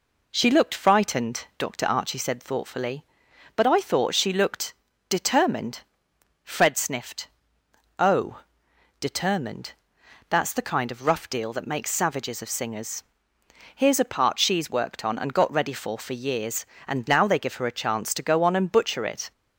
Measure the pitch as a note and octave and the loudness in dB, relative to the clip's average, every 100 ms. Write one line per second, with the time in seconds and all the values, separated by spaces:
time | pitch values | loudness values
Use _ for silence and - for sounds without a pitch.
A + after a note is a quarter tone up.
0 | _ _ _ - A#3+ D4 - - F#3+ G#3 | _ _ _ 0 4 4 4 2 6 6
1 | G#3 C3 A#2 B2 - _ - - - A#2+ | 4 -2 -2 -6 -12 _ -8 -2 0 0
2 | - C3 - B2 - C3 - - B2 C#3 | -2 -6 -4 -6 -4 -6 -4 -6 -6 -8
3 | _ _ _ _ - - A#3 F4+ - D3 | _ _ _ _ -6 2 4 4 4 2
4 | A#2 - G3 F#3 G3+ - - _ _ _ | 4 2 0 2 0 0 -10 _ _ _
5 | _ F3+ - C4+ E4+ B2 A2 - _ _ | _ -4 2 4 4 0 -6 -10 _ _
6 | _ _ _ _ - - E3 - - B2+ | _ _ _ _ -16 2 2 2 -4 -6
7 | - - - _ _ _ _ _ _ - | -8 -14 -14 _ _ _ _ _ _ 0
8 | F#3+ D#3+ - - _ _ _ _ _ _ | 4 4 0 -10 _ _ _ _ _ _
9 | C#3 - F3+ G3 A#2 - - - _ _ | -8 -2 -2 -2 -4 -10 -16 -20 _ _
10 | _ - _ E3+ - - - D3 A#2+ A#2+ | _ -20 _ 0 0 -4 -2 -2 -2 -2
11 | C3+ D#3+ - B2+ A2+ A#2 - D3+ - - | 0 0 -2 -4 -4 -6 -6 -6 -4 0
12 | E3+ - - A#2 A2+ - A#2 G#2+ A2+ - | 0 -2 -8 -10 -8 -6 -6 -6 -8 -12
13 | _ _ _ _ _ _ - - C#4 C4+ | _ _ _ _ _ _ -20 2 4 4
14 | - - B2+ - - F3+ D#3 B2 A#2+ - | 0 2 2 2 2 2 0 -2 -2 -4
15 | A2 A2 C3+ D#3+ - D3+ C#3+ B2+ - A2 | -4 -4 0 2 2 2 -2 -6 -8 -8
16 | - B2 C3 B2 G#2+ - - - - C3+ | -8 -6 -4 -4 -4 -8 -10 -18 -6 -4
17 | A#2 C#3+ G3+ E3+ B2+ - B2 - A#2+ A2 | 2 4 4 2 -2 -4 -4 -2 -2 -2
18 | - - D3 D#3+ E3+ F#3+ F#3 - - - | -2 -4 0 2 4 2 2 2 0 -4
19 | A2 - - _ _ | -6 -6 -14 _ _